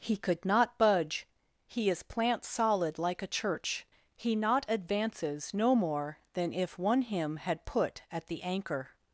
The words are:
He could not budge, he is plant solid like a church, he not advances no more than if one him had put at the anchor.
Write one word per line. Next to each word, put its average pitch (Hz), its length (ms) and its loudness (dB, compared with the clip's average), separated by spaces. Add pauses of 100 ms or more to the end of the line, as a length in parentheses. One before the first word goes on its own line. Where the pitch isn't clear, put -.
He 214 140 -2
could - 260 -2
not 214 360 2
budge, 185 480 4 (400)
he 214 200 -2
is 185 140 2
plant 233 420 0
solid 196 540 0
like 175 240 -2
a 190 60 -6
church, - 580 -4 (320)
he 233 180 0
not 220 320 2
advances 196 880 -2
no 226 220 4
more 151 420 0 (160)
than 170 200 -2
if 180 260 -4
one 220 240 2
him 165 340 -2
had 160 300 -4
put - 440 -2
at 165 180 -8
the 165 140 -6
anchor. 180 500 -4 (220)